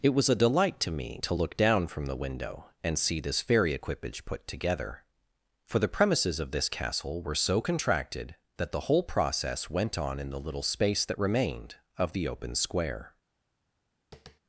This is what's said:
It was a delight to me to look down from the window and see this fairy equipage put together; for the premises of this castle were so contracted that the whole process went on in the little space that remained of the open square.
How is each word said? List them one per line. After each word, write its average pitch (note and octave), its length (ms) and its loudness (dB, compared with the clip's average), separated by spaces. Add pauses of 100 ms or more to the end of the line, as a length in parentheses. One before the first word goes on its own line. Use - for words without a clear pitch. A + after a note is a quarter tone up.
It C3+ 140 4
was C3+ 140 4
a B2+ 60 6
delight C#3 440 4
to - 120 -2
me C2+ 300 -4
to - 120 0
look E2 240 0
down G#2+ 300 6
from D2+ 180 -4
the C2+ 100 -2
window B1+ 520 -6 (180)
and D#2+ 120 2
see E2 220 0
this C#2 220 -2
fairy G2+ 320 4
equipage - 520 -6
put - 220 -6
together; D2+ 560 -4 (640)
for - 140 0
the G2 120 2
premises D3+ 480 2
of C#2 140 -4
this C#2 160 -2
castle - 520 -4
were D2+ 140 -4
so F#2 240 2
contracted D#2+ 800 -2 (220)
that F2 120 -2
the D2+ 140 -2
whole E3+ 180 4
process C2+ 680 -2
went F2+ 300 0
on C#2 220 -2
in C#2 80 -6
the C#2 100 -6
little C#2+ 240 -4
space - 420 0
that - 140 -4
remained G2 600 0 (200)
of F2 160 0
the F2 140 0
open B1 260 -6
square. C#2 640 -2 (1300)